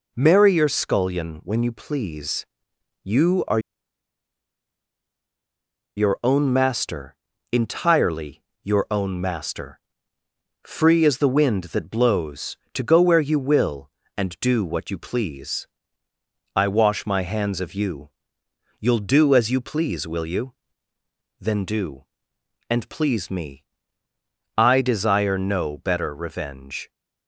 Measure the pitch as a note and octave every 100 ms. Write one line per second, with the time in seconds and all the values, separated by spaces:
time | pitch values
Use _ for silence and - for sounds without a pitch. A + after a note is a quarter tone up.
0 | _ A#2+ C#3+ G3 G#3 F3 D3+ - - G#2+
1 | F#2 F2+ E2 D#2 E2+ A2+ A#2+ A2+ - D3
2 | G2 D2+ E2+ - - _ _ _ _ _
3 | F#2 A#2+ E3+ F#3 - A2+ - _ _ _
4 | _ _ _ _ _ _ _ _ _ _
5 | _ _ _ _ _ _ _ _ _ -
6 | G#2 - B2 C#3 C#3+ C3 C3 B2 - D2+
7 | C2+ _ _ _ _ B2 A2+ - E3+ D#3+
8 | G2 D#2+ D2+ - _ _ G2 G2+ - G#2
9 | G2 F2+ F#2 E2 - - C#2+ - _ _
10 | _ _ _ _ _ _ - - D#3+ E3+
11 | D#3 C3 C#3 C3+ C#3+ G2 E2+ A2 F2 A2
12 | B2 G2 D#2 D2 - - _ - A#2+ E3
13 | F3 E3+ C#3+ D3+ C3 D3 F#2 C#2+ C#2 _
14 | _ - F#2+ - B2+ B2 F2 E2 - F#2
15 | - B2 F#2+ C#2 C2+ - - _ _ _
16 | _ _ _ _ _ F#2+ G2+ G#2 A2 G#2
17 | - G2 F2+ G#2+ G#2 F2+ F2 F#2+ G#2 C#2+
18 | D2 _ _ _ _ _ _ _ A2+ A#2
19 | G2 C#3+ D3 C3 A2 B2+ - D3+ D#3+ E2+
20 | E2 E2 E2 F#2 B2+ _ _ _ _ _
21 | _ _ _ _ G2+ G#2 F#2+ G#2+ F2 C2+
22 | _ _ _ _ _ _ _ A#2+ - -
23 | D3+ A2+ - F#2 D2+ C#2 _ _ _ _
24 | _ _ _ _ _ - A#2 C3 B2 G#2+
25 | G#2+ G2+ G2+ F#2+ F#2+ G2 D#2 D2 F2+ F2
26 | D#2 D2 E2 E2 D2 C2+ C2+ - - _
27 | _ _